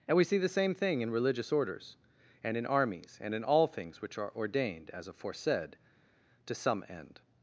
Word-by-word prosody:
And 155 - +5
we 180 - +9
see 190 +4 +2
the 185 -1 +2
same 195 +1 +2
thing 180 -8 +1
in 115 0 -2
religious 120 0 +1
orders, 145 -3 -1 0.5
and 110 +1 -1
in 115 - -2
armies, 130 - +1
and 105 +1 -3
in 110 - -4
all 155 +6 +6
things 85 - -11
which - - -9
are 105 -1 -4
ordained, 110 - -2
as - - -11
aforesaid, - - -3 0.7
to - - -5
some - - 0
end. - - -15
125 Hz, 195 wpm, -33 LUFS, 110-160 Hz, 0.7 s, we